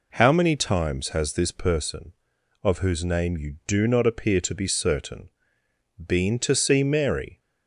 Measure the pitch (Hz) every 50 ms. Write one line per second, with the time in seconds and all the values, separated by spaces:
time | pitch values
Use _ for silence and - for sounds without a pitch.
0 | _ _ - - 117 131 156 175 175 170 151 135 - - 101 87 80 76 69 65
1 | - - - 80 76 71 - - 87 - - - - 92 85 78 - - - -
2 | - 82 _ _ _ _ _ _ _ _ _ _ - 104 90 - 95 95 87 78
3 | 87 87 87 87 85 87 87 80 73 73 71 - _ - 101 101 107 117 123 120
4 | 117 117 113 - - 113 98 90 - - 87 82 95 92 - - - 90 76 67
5 | - - - - - - _ _ _ _ _ _ _ _ _ _ _ _ _ -
6 | 85 - 90 90 92 98 117 120 - - 139 - - - 139 139 139 139 147 151
7 | 147 123 82 67 - - - _ _ _ _ _ _